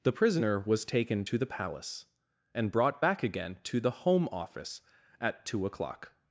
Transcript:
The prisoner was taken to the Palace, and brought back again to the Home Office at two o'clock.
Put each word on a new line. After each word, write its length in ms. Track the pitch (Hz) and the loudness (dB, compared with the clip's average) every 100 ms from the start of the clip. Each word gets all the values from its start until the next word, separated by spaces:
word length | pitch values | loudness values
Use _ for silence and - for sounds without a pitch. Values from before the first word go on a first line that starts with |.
The 80 | 131 | 0
prisoner 480 | - 226 170 110 101 | 2 2 4 2 0
was 240 | 104 110 | 2 0
taken 420 | - 123 117 107 | 2 -2 0 -2
to 140 | 98 117 | 0 -2
the 80 | |
Palace, 600 | 127 - 95 71 - - - _ _ _ _ | -2 -4 -6 -6 -10 -14 -18 _ _ _ _
and 180 | 117 110 | -4 0
brought 320 | 113 131 - | 4 2 2
back 220 | 165 196 | 0 2
again 340 | 117 92 87 92 | -2 -2 -8 -10
to 180 | - 120 | -4 0
the 240 | 123 - | 0 0
Home 240 | 180 185 170 | 2 4 2
Office 520 | 92 85 - - - _ _ _ _ | -2 -6 -10 -12 -14 _ _ _ _
at 260 | 117 - - | -4 -4 -6
two 180 | 107 | -2
o'clock. 480 | 95 - 69 - - _ _ | -2 -4 -8 -8 -16 _ _